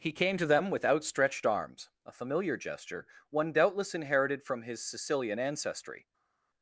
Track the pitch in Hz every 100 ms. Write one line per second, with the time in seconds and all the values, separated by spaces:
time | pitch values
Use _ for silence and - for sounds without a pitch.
0 | 165 151 180 190 160 147 196 143 117 151
1 | 156 - 135 - 123 101 71 64 - _
2 | - - 123 156 196 107 82 73 - 87
3 | - - _ 151 160 151 185 190 196 170
4 | 143 139 135 139 - 123 117 117 - 117
5 | - 143 120 104 131 147 - 78 - -
6 | _ _ _ _ _ _